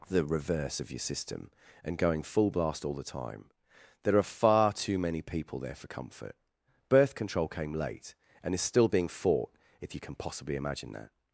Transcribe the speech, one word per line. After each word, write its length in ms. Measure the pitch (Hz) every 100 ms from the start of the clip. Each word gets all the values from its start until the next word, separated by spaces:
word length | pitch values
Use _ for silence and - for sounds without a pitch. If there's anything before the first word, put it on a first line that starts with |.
| -
The 180 | 92
reverse 560 | 76 80 71 80 67 -
of 100 | 69
your 100 | 62
system, 500 | - 71 - 50 - _ - -
and 140 | - 87
going 240 | 87 80
full 280 | 76 - 104
blast 340 | 87 80 76
all 100 | 73
the 100 | 69
time. 460 | 67 71 60 52 50 _ _ - - _
There 120 | 101 101
are 60 |
far 500 | 95 - 110 107 107
too 260 | - - 95
many 240 | 87 82
people 380 | - 82 76 65
there 140 | 65
for 140 | 73 -
comfort. 480 | - 64 - 53 - _ _ _ _ _
Birth 260 | 135 135
control 340 | - 107 92 80
came 260 | - 76
late 400 | 78 71 - - _ _ _
and 120 | 82
is 80 | 90
still 260 | - 123 113
being 200 | 95 85
fought 440 | - 95 71 55 _ _ _
if 140 | 80
you 60 | -
can 140 | -
possibly 420 | 69 - - - 69
imagine 360 | 71 69 60
that. 180 | 52 53 _ _